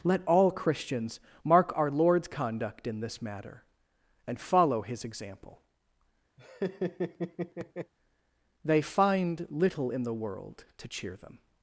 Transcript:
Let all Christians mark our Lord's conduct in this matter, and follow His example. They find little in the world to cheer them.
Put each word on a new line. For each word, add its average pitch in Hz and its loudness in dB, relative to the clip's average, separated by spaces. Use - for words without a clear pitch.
Let 180 0
all 180 6
Christians 135 -2
mark 175 6
our 151 0
Lord's 170 4
conduct 113 -6
in 110 -4
this 110 -8
matter, 104 -12
and 123 -6
follow 151 2
His 117 -8
example. 107 -14
They 156 4
find 175 0
little 147 0
in 127 -4
the 120 -2
world 104 -8
to - -14
cheer 95 -10
them. - -20